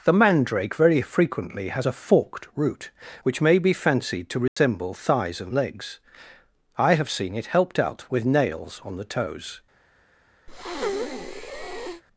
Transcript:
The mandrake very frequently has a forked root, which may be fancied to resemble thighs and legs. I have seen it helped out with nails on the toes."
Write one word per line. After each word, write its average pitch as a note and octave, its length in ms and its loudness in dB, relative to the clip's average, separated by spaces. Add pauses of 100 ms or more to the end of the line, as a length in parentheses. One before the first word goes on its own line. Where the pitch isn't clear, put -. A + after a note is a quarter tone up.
The E3 100 6
mandrake D3 600 4
very D#3 300 4
frequently G2 640 -2
has C3 180 -4
a C3 60 0
forked - 640 0
root, D3 360 -2 (320)
which C3 180 -2
may D#3+ 180 6
be F#3 140 4
fancied B2 560 0
to C3 120 -4
resemble A2 520 0
thighs F#2+ 480 -2
and G2 140 -8
legs. A2 480 -4 (760)
I D3 200 4
have C#3+ 160 -2
seen F#2+ 240 -6
it - 180 -6
helped F3+ 240 2
out - 340 -2
with A#2+ 140 -2
nails G2+ 580 0
on F#2+ 140 -10
the G2+ 80 -8
toes." D#2 560 -8 (2500)